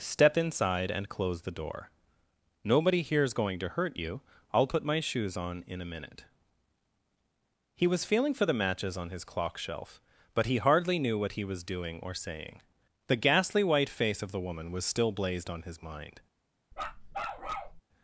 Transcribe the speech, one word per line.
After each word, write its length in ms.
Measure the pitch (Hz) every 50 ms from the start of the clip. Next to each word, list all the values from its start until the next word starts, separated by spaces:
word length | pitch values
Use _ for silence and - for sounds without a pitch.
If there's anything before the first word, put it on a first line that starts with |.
"Step 340 | - - - - 143 151 -
inside 540 | 170 165 165 - - 107 92 90 90 92 95
and 200 | 90 98 101 -
close 340 | - - 98 92 90 85 -
the 80 | 95
door. 400 | 85 80 78 76 - - - - _ _ _ _ _ _ _ _ _ _ _ _ _ _ _
Nobody 400 | 98 120 147 165 185 180 175 156
here's 320 | - 151 147 143 127 -
going 240 | - 110 98 92 87
to 180 | 92 87 -
hurt 180 | - 180 170 -
you. 260 | - 82 80 92 - _ _ - - _ _
I'll 140 | - 113 135
put 180 | 131 - 160 -
my 160 | 147 151 160
shoes 380 | 151 - - 127 107 95 85
on 260 | 92 87 87 87 90 -
in 120 | - 92 90
a 120 | 87 85
minute" 340 | 82 82 71 - - - - _ _ _ _ _ _ _ _ _ _ _ _ _ _ _ _ _ _ _ _ _ _ _ _ _ _ _ _ _ _
He 100 | - 180
was 200 | 175 180 170 -
feeling 280 | - 208 226 269 302 262
for 120 | - 208
the 80 | 175 143
matches 440 | 110 98 95 92 - - 95 87
on 120 | 92 87 87
his 160 | 92 85 -
clock 320 | - - 90 85 82 -
shelf, 440 | - - - 82 - - - - - _ _ _ _ _ _ _
but 100 | 113 107
he 140 | 113 131 113
hardly 400 | 101 135 151 175 175 175 180 170
knew 200 | 139 120 113 104
what 140 | 104 98 -
he 100 | 110 101
was 220 | 95 95 87 85
doing 340 | - 92 90 87 85 82 -
or 140 | - 92 90
saying. 460 | - - - 80 78 76 - - - _ _ _ _ _ _ _ _ _ -
The 80 | 131
ghastly 480 | 117 104 139 143 180 180 - - 208 202
white 240 | 180 151 143 139 -
face 340 | - - 120 107 101 - 107
of 80 | 92
the 80 | 95 95
woman 320 | 90 90 85 80 80 85
was 140 | 87 92 87
still 260 | - - 120 117 113
blazed 380 | 101 104 98 92 90 87 - -
on 140 | 87 85 -
his 200 | 90 82 - -
mind. 380 | 80 78 76 76 73 - - _ _ _ _ _ _ _ _ _ _ - - 1077 - - - - - - - 1077 - - - - - 1077 784 698 - - - _ _ _ _